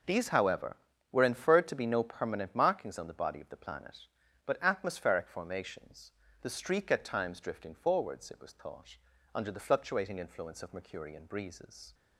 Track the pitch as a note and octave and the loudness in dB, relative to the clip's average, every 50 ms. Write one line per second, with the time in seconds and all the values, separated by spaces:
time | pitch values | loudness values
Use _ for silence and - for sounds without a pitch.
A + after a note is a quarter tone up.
0 | _ - F#3 A#3+ A#3 - - B2+ G#2 F#2+ F2+ - - - - _ _ _ _ _ | _ 0 0 0 0 4 4 4 6 6 2 0 -4 -8 -8 _ _ _ _ _
1 | _ _ - C3 B2+ B2 A#2+ A#2+ - - D#3+ F3 F3 - - - A#2+ A#2 A#2 A#2 | _ _ 4 6 6 6 4 2 6 8 8 8 8 4 -4 -2 0 2 2 2
2 | A#2 A#2 - - B2+ A2+ G#2+ G2+ G2 F#2 - A#2+ C#3 F3 F#3+ - - G#2+ F#2 - | 2 0 -2 -4 -2 -2 0 -2 -4 -4 2 4 4 4 4 0 -8 -10 -8 -8
3 | E2 E2 E2 - E2+ D#2 D2 D2+ C#2 _ - _ - - D2 C#2 - - - - | -10 -10 -4 -2 -2 -2 -2 -6 -12 _ -16 _ -10 -10 -10 -10 -12 -16 -20 -20
4 | - _ _ _ _ _ _ _ _ - C3+ - E3 F#3 G3 F#3+ - F3+ D#3+ - | -20 _ _ _ _ _ _ _ _ -4 -4 0 2 0 0 0 -4 -6 -6 0
5 | - A#2 G2 F2 E2+ - - F#2 E2+ E2+ F#2 F#2+ F#2 - - - - - - - | 2 4 4 4 2 -4 -10 -10 -8 -6 -6 -6 -6 -8 -14 -16 -18 -20 -20 -20
6 | - - _ _ _ _ _ _ - B2+ - - - - F#3 G#3 G3+ - C#3+ G#2 | -20 -20 _ _ _ _ _ _ -8 -8 -8 -6 -4 -2 -2 -2 2 0 0 0
7 | - - - G#2 F#2 F2+ F2+ - - F2+ D#2+ - - E2 D#2+ - - E3+ F#3 F3+ | 0 -4 -4 -2 -2 -4 -6 -8 -8 -8 -8 -8 -12 -16 -16 -2 0 0 0 0
8 | B2 E2 C#2 C2+ - - - _ - - - _ - - - - - - - _ | -2 -4 -8 -10 -12 -16 -16 _ -18 -20 -20 _ -12 -12 -12 -12 -18 -20 -20 _
9 | _ _ _ _ _ _ _ A2+ G#2+ G#2+ F#2+ G2+ - - C#3 C#3 - - C3+ A2 | _ _ _ _ _ _ _ -4 -4 -4 -6 -8 2 4 4 4 4 -2 -2 -2
10 | G2 G2 G2+ F#2 F2 E2 - - E2+ E2 D#2+ - - - - F#2 - - - F2 | -2 -2 -6 -8 -8 -8 -10 -10 -10 -10 -10 -10 -12 -10 -10 -14 -14 -10 -10 -10
11 | D#2 D2+ D2+ D#2 D#2+ - - G#2 G2+ F2+ E2+ - - - - - - - - _ | -10 -10 -12 -14 -14 -8 -8 -6 -6 -8 -12 -16 -20 -20 -18 -20 -20 -20 -20 _
12 | _ _ _ | _ _ _